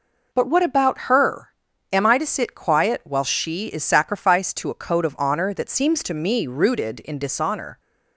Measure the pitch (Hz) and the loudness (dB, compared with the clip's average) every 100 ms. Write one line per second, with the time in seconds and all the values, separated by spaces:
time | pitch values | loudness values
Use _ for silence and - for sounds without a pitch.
0 | _ _ _ - 247 339 349 277 269 - | _ _ _ -2 2 2 2 2 2 0
1 | - 262 220 - - _ _ _ _ 190 | 2 4 4 0 -16 _ _ _ _ 2
2 | 214 254 302 - 254 - - 156 196 233 | 4 2 0 -2 -4 -4 0 2 2 -2
3 | 143 139 135 - - 170 214 156 - 156 | -2 -2 -2 -4 -4 -6 -6 -6 2 2
4 | - 202 196 180 190 - 156 - - 170 | 2 0 2 2 0 -6 -6 -6 -2 0
5 | 165 139 139 151 190 180 - - 285 320 | 0 -2 -2 0 -2 -4 -6 -2 0 0
6 | - 151 170 247 139 127 202 240 110 123 | -2 -4 -2 -2 -2 0 0 2 -4 -6
7 | - 143 135 - 160 202 76 - _ _ | -10 -6 -6 -4 -4 -4 -10 -16 _ _
8 | _ | _